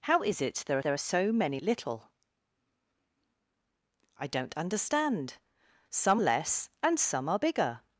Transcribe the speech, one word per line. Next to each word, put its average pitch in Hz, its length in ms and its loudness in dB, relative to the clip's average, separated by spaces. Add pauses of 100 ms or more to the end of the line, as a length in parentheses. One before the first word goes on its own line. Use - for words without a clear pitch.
"How 311 180 2
is 202 180 0
it - 240 -2
there 135 160 2
there 143 140 0
are - 180 -4
so 185 220 2
many 147 260 0
little?" 139 500 -4 (2000)
"I 135 100 -6
don't 131 300 -4
understand. 196 840 0 (500)
Some 202 320 2
less 147 500 0 (120)
and 320 160 2
some 135 300 -2
are 185 100 0
bigger. 175 440 0 (180)